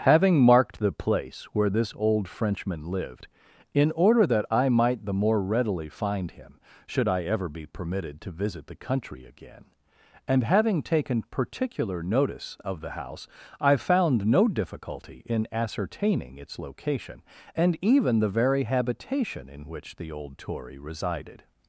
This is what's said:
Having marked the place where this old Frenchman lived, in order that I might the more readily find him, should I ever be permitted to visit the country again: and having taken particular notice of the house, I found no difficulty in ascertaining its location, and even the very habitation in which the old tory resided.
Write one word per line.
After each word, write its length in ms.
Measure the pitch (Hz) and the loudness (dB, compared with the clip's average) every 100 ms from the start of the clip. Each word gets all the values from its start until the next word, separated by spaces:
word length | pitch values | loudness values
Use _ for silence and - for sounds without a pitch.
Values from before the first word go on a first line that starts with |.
Having 380 | - 160 190 165 | 6 6 6 6
marked 400 | 123 123 127 - | 8 8 4 0
the 120 | 104 | -2
place 520 | - - 101 67 - - | 0 0 0 -2 -14 -6
where 160 | 107 104 | 0 2
this 240 | 104 113 | 2 -2
old 320 | 95 107 107 95 | 0 0 0 -2
Frenchman 640 | - 107 101 - 82 78 | -2 -2 0 -4 -6 -4
lived, 380 | 92 71 64 - _ _ _ _ | -4 -4 -10 -20 _ _ _ _
in 200 | 147 151 | 0 2
order 340 | 160 190 240 | 4 4 4
that 220 | 160 110 - | 4 2 2
I 180 | 117 135 | 2 4
might 380 | 120 120 127 | 4 4 0
the 80 | 104 | -2
more 300 | 98 107 110 | 0 2 2
readily 460 | 95 113 113 90 78 | 2 0 0 -2 -4
find 420 | - 104 101 87 | -4 -2 -2 -4
him, 280 | - - - _ - - | -8 -18 -20 _ -20 -6
should 200 | - 107 | 0 2
I 140 | 90 | 0
ever 220 | 85 104 90 | 0 -2 -2
be 200 | 76 78 | -6 -10
permitted 520 | - 85 95 80 73 | -8 -4 -4 -4 -8
to 100 | 107 | -10
visit 340 | 82 104 80 | -4 -4 -4
the 100 | - | -12
country 520 | 82 - 131 - 65 64 | -14 -4 -4 -4 -14 -14
again: 380 | - - 110 - _ _ _ _ - - | -18 -20 -20 -20 _ _ _ _ -16 0
and 160 | 131 | 0
having 380 | 113 190 220 180 | 4 2 4 0
taken 400 | - 160 - 120 | 2 -2 2 -2
particular 800 | - - 123 - 262 - 107 90 | -2 -4 -4 -2 -6 -2 -4 -2
notice 560 | 87 117 139 67 - - | 0 2 2 -2 -12 -8
of 160 | 98 90 | -6 -6
the 160 | 73 82 | -6 -8
house, 300 | 65 76 - - - - | -10 -12 -16 -20 -20 -2
I 160 | 143 | 2
found 500 | 143 - 180 170 120 | 2 2 2 4 2
no 220 | 101 135 226 | 4 4 4
difficulty 760 | 117 90 - - 69 - 82 - | 0 -4 -8 -10 -10 -12 -18 -2
in 200 | 113 110 | -2 -2
ascertaining 880 | 113 117 - 95 - 208 170 64 67 | -4 -4 -4 -6 -2 0 0 -4 -12
its 180 | 73 - | -12 -10
location, 640 | 73 - - 139 - - _ - - | -10 -6 -6 -6 -8 -16 _ -20 -10
and 240 | - 175 165 | 0 0 2
even 380 | 202 277 156 113 | 2 4 4 2
the 100 | 107 | 2
very 340 | 101 127 135 | 2 2 0
habitation 880 | 113 131 120 117 - 285 247 - 65 | 0 0 0 -4 -4 -4 -4 -6 -12
in 160 | 71 76 | -14 -10
which 320 | 80 - - | -10 -12 -10
the 120 | 80 | -8
old 280 | 76 73 67 | -6 -8 -10
tory 400 | - 78 64 67 | -8 -8 -8 -12
resided. 680 | 73 80 92 80 - 57 _ _ | -10 -6 -4 -4 -8 -18 _ _